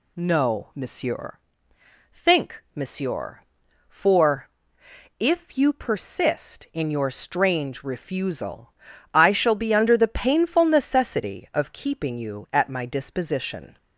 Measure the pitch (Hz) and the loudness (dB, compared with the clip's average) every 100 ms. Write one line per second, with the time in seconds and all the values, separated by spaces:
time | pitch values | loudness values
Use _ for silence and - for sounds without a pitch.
0 | _ - 175 165 127 110 - 143 127 - | _ -6 0 2 2 -2 -6 -8 -8 -4
1 | 127 - - _ _ _ _ _ _ _ | -4 -6 -8 _ _ _ _ _ _ _
2 | _ _ - 349 - - _ - 135 - | _ _ 4 4 2 -14 _ -8 -6 -4
3 | 135 92 60 - _ _ _ _ _ - | -4 -4 -8 -12 _ _ _ _ _ -2
4 | 196 185 151 165 - _ _ _ - - | 4 6 4 2 -6 _ _ _ -20 -20
5 | _ _ 240 349 _ - 285 - - 214 | _ _ 0 0 _ 0 0 0 -4 -4
6 | - - 359 - - - - 160 156 147 | -4 0 0 0 -10 -12 -10 -6 -4 -2
7 | 135 - - 180 190 170 139 123 139 123 | -2 -4 -6 0 0 0 -4 -8 -8 -10
8 | - 185 190 160 101 78 113 _ - - | -6 -4 -4 -4 -8 -10 -18 _ -20 -20
9 | _ 156 170 202 240 208 220 214 220 233 | _ 4 4 4 0 0 0 2 4 4
10 | 220 - 247 302 339 339 330 311 - 262 | 2 0 0 2 2 2 4 4 4 0
11 | 247 - 101 98 - 147 143 - 285 277 | 0 -4 -6 -10 -4 -4 -4 -6 -6 -4
12 | 139 120 110 104 - 143 - 131 123 139 | -6 -6 -8 -10 -2 0 0 -4 -4 -6
13 | - - 165 139 - 95 67 _ _ | -4 -6 -4 -4 -4 -12 -16 _ _